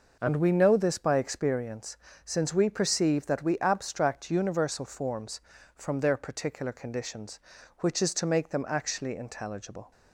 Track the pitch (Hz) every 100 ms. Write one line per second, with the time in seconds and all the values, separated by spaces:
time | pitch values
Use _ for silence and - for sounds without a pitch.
0 | _ _ 123 147 175 180 190 220 185 -
1 | 160 139 131 - 147 127 117 110 - -
2 | - - - 170 156 175 208 208 190 -
3 | 165 147 - 143 156 170 185 196 - -
4 | 147 - - 170 196 170 156 - 131 -
5 | 135 113 110 - _ - - - - 139
6 | 147 135 - - 151 - 131 - 123 120
7 | - 113 107 - - - - _ 175 -
8 | 180 - 165 165 156 143 - 151 - -
9 | 131 104 123 - 107 101 - 113 - _
10 | _